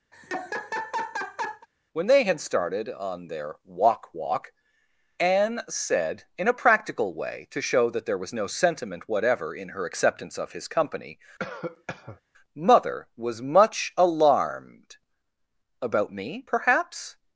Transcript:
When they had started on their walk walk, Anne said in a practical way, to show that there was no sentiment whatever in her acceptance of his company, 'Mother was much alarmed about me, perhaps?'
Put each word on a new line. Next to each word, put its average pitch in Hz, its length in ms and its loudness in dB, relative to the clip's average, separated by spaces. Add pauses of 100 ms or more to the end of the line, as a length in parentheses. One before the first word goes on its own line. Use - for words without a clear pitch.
(1900)
When 170 140 -4
they 269 160 6
had 185 180 0
started 98 480 -2
on 90 440 -8
their 76 340 -8
walk 95 500 2
walk, 80 380 -4 (720)
Anne 202 480 2
said 90 560 -2 (120)
in 185 120 0
a 247 40 2
practical 180 640 2
way, 64 360 -6
to 143 100 -6
show 120 300 4
that 110 160 -4
there 101 120 0
was 92 140 -8
no 104 160 -4
sentiment 117 600 -2
whatever 101 460 0
in 90 140 -12
her 95 160 -6
acceptance - 520 -2
of 80 140 -6
his - 160 -12
company, 80 520 -4 (1400)
'Mother 147 640 4
was 117 240 -6
much 175 560 4
alarmed 101 1000 2 (840)
about 110 320 0
me, 117 320 -8
perhaps?' - 720 -2 (180)